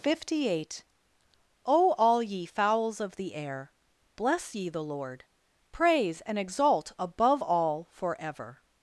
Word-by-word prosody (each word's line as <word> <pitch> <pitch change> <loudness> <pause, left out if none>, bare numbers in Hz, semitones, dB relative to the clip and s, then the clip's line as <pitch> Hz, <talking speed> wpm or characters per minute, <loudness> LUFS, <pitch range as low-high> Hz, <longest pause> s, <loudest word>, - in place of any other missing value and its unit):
Fifty 315 +1 0
eight 165 - -3 0.8
O 330 +7 +6
all 235 -3 +5
ye 195 -6 -7
fowls 220 +3 +1
of 200 -2 -6
the 190 -4 -8
air, 140 -2 -9 0.4
bless 345 -7 -1
ye 190 -5 -5
the 165 -2 -6
Lord: 140 -4 -9 0.5
praise 315 - +3
and 220 -1 -4
exalt 200 - +2
above 230 +11 +2
all 165 -2 0
for 175 -3 -5
ever. 145 -4 -11
190 Hz, 135 wpm, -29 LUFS, 160-240 Hz, 0.8 s, O